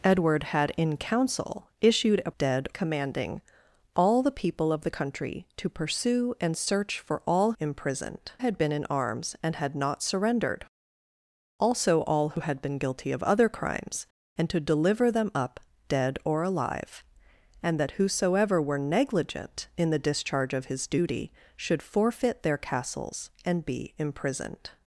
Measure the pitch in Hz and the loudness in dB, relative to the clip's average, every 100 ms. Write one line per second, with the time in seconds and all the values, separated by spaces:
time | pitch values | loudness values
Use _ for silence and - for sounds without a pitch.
0 | 190 185 165 151 151 151 147 - 160 147 | 6 4 4 2 0 0 0 2 0 0
1 | - 233 262 - - - - _ 220 226 | -2 0 2 -2 -6 -10 -12 _ 4 6
2 | 220 202 - - 139 127 139 - 165 151 | 2 2 0 -2 0 0 -2 -4 -2 -2
3 | 139 135 - - _ _ _ _ _ - | -2 -4 -6 -8 _ _ _ _ _ 4
4 | 185 240 269 262 175 - 160 156 160 - | 6 6 2 0 -2 0 0 2 -2 -2
5 | 139 - 139 - - - 190 - 156 - | -4 -4 -6 -6 -12 -6 -6 -4 -4 -2
6 | 240 247 240 - 170 160 - 196 202 - | 0 0 0 -2 -2 -2 0 0 0 -6
7 | - 151 - 175 214 226 151 143 143 131 | -4 -4 0 2 2 0 -4 -2 -4 -4
8 | - - - - 254 190 151 147 - 139 | -6 -10 -16 -4 -4 0 0 0 0 0
9 | 120 117 135 - 160 160 143 143 139 - | 0 -2 -8 -4 -4 -2 -4 -2 -2 -2
10 | - 190 214 240 135 - - _ _ _ | -2 0 2 2 0 -4 -10 _ _ _
11 | _ _ _ _ _ _ 220 247 - 165 | _ _ _ _ _ _ 0 2 2 2
12 | - 151 151 165 151 135 139 139 135 131 | 2 0 0 -2 -4 -4 -4 -2 -4 -4
13 | - 131 - 208 220 - - - - - | -4 -2 2 4 2 0 -4 -4 -6 -10
14 | - _ _ - 165 175 147 151 170 220 | -12 _ _ -4 0 0 2 4 4 4
15 | 240 226 214 139 123 - - _ _ 139 | 2 2 0 -2 -4 -6 -20 _ _ 0
16 | 131 135 - 156 180 180 123 - - - | 0 -2 -2 0 0 0 -2 -4 -8 -14
17 | - - - _ _ - 175 160 139 - | -20 -20 -20 _ _ -4 0 2 0 2
18 | 196 - 185 190 208 180 143 143 143 180 | 0 2 2 4 4 2 2 0 2 2
19 | 277 190 - - - - - - 165 156 | 2 0 0 -6 -10 -12 -10 -2 2 2
20 | 147 147 - 139 131 131 127 131 - 147 | 0 -2 -2 -2 0 -2 -4 -8 -2 0
21 | 175 117 - - - - - 170 - 208 | 0 -2 -6 -14 -20 -12 -2 -2 0 2
22 | 226 - 247 - 165 143 - 127 - - | 2 2 -2 0 -2 -2 -2 -4 -4 -8
23 | - - - _ - 175 156 123 - - | -8 -8 -12 _ -2 -2 -2 -6 -8 -6
24 | 151 - 143 131 - - - - _ | -6 -2 -4 -4 -8 -10 -16 -20 _